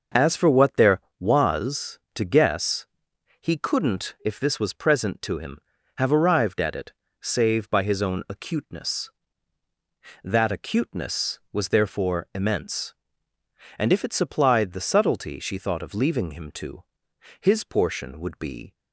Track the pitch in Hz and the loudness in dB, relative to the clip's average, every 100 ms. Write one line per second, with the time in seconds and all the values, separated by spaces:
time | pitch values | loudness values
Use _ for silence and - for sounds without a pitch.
0 | _ 120 151 - 170 131 139 - 110 95 | _ 2 2 4 4 6 4 6 6 6
1 | _ _ 92 143 113 76 110 143 - - | _ _ 2 4 4 0 -4 -6 -10 -16
2 | _ - 95 143 120 78 - - - _ | _ -6 2 4 4 0 -4 -6 -10 _
3 | _ _ _ _ - 165 - 269 151 92 | _ _ _ _ -4 -2 0 0 2 -2
4 | - - 107 - 143 - 104 - 160 143 | -6 -6 -6 -2 -4 -2 -4 0 0 2
5 | 104 - - 82 78 69 _ _ _ - | 0 -4 -6 -6 -6 -14 _ _ _ -4
6 | 131 151 175 160 110 - 80 69 - _ | 2 4 4 2 0 0 -4 -4 -12 _
7 | _ _ - - 113 113 104 101 98 98 | _ _ -6 2 2 2 0 0 2 0
8 | 98 92 - 101 - 160 _ 82 - - | 0 -2 -6 -12 -6 -6 _ -12 -8 -8
9 | - _ _ _ _ _ _ _ _ _ | -10 _ _ _ _ _ _ _ _ _
10 | - - - 110 110 98 - 233 - 90 | -20 -14 -2 0 2 -2 -2 -2 -2 -6
11 | 67 - - - _ 101 98 110 104 - | -6 -6 -6 -8 _ -6 0 2 2 0
12 | 92 87 - 98 101 95 85 - - _ | -2 -2 -4 -4 -2 -2 -6 -10 -12 _
13 | _ _ _ _ _ _ - - 110 190 | _ _ _ _ _ _ -20 -2 0 0
14 | 233 - 165 - 135 120 101 92 - 196 | 0 -4 -4 2 4 4 0 -4 0 2
15 | 214 120 - 71 - 95 101 85 73 101 | 2 -2 -6 -10 -8 -6 -4 -4 -4 -2
16 | 143 143 85 73 76 - 71 - _ _ | -2 0 -4 -8 -12 -10 -12 -12 _ _
17 | _ _ - - 185 220 - 110 87 - | _ _ -20 -2 0 0 0 0 0 -2
18 | 64 76 87 - 76 58 57 _ _ | -10 -8 -8 -6 -8 -8 -14 _ _